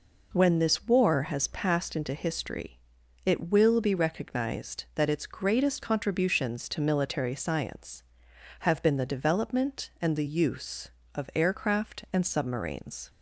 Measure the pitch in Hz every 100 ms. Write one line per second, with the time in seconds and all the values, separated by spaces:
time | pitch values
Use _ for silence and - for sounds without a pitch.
0 | _ _ _ 175 180 165 160 - - 247
1 | 208 151 - 143 - - 190 175 - 160
2 | 151 139 170 - - - - - _ _
3 | _ - - 180 170 202 220 233 208 185
4 | 160 - - 123 117 - - - - -
5 | 151 151 - - 196 233 277 - - 220
6 | 214 185 185 - 127 120 - - 147 147
7 | 139 - 127 139 - 160 127 - - -
8 | _ - - - - - 180 160 160 139
9 | 131 131 151 185 226 254 269 - - _
10 | 170 151 147 156 151 - - - - -
11 | _ - 135 - 170 196 214 208 220 -
12 | - 185 180 151 123 123 85 71 - -
13 | - _